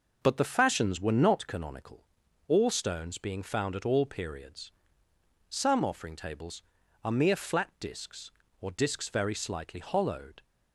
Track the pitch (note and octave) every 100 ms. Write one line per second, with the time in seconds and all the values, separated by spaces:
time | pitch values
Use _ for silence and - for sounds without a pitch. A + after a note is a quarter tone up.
0 | _ _ C3+ C3+ C3+ - B3+ - G#2+ F2
1 | G2+ A2+ F3+ G3+ - F2+ D#2 C2 - -
2 | _ _ _ _ - E3+ A#3 - G#2 E2+
3 | E2+ - G#2 F#2+ - A2+ G2 F#2+ A#2+ C3+
4 | C#3 - E2+ C#2 C2+ - - _ _ _
5 | _ _ _ _ _ - C4+ C4+ A#2+ -
6 | D#2+ D#2+ E2 D2+ E2 - _ _ _ _
7 | A2 A#2 E3 G3 - E3 G3 _ G2 -
8 | - - - _ _ _ F#2+ F#2 C#3+ -
9 | - A2 G2+ G#2+ - E2+ D#2+ F2 - F#3+
10 | F3 C#2+ C2+ - _ _ _